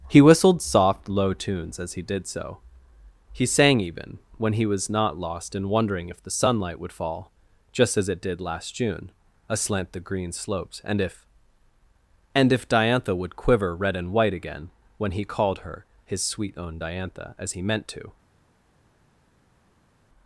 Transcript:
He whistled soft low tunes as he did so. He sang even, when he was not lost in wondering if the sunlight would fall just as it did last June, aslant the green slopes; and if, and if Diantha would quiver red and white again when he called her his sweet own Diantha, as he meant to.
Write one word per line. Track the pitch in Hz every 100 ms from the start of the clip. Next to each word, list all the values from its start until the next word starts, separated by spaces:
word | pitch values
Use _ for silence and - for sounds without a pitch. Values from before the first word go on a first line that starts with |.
| -
He | 143
whistled | 143 165 190 175
soft | - 104 95 98 -
low | 98 95
tunes | 92 - 92 80 -
as | 87
he | -
did | 85 98 90
so. | 82 73 - - - _ - - _ _
He | -
sang | 123 - 143 127
even, | 90 80 - 110 _ -
when | 110
he | 107
was | 110 98 -
not | 107 107 78
lost | 85 85 -
in | 98 98
wondering | 110 110 92 87
if | -
the | -
sunlight | - 131 117 87 -
would | 90
fall | - 85 82 95 _ _ _ _
just | - 113 -
as | 95
it | 87
did | 95 87
last | 90 82 -
June, | - 117 95 92 _ _ _ -
aslant | 110 - 101 87
the | 92
green | 87 95 87
slopes; | 87 - 95 - -
and | - 104
if, | 92 - _ _ _ _ _ _ _ _ _ _ _
and | 135 131
if | 127 -
Diantha | 117 110 123 117
would | 90 90 -
quiver | - 120 95 85
red | 98
and | 92 87
white | 107 110
again | 90 78 71 87 _ _ _
when | 104
he | 90
called | 101 - 101 92
her | 87 - _ _
his | _ 95
sweet | - - 101 -
own | 87 80
Diantha, | 82 90 92 - - -
as | 98
he | 95
meant | 95 110 -
to. | - - _ _ _ _ _ _ _ _ _ _ _ _ _ _ _ _ _ _ _ _ _